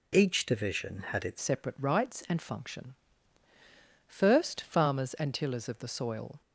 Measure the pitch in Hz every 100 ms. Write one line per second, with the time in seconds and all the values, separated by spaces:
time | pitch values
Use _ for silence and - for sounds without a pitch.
0 | _ 180 196 - - 107 104 - - 98
1 | - 127 - - - 135 - - 135 170
2 | 254 - - 170 - 104 - - 127 131
3 | _ _ _ _ _ _ - - _ _
4 | _ - 196 269 - - - 170 151 135
5 | 131 - 147 - 147 123 113 117 123 -
6 | 120 110 113 - _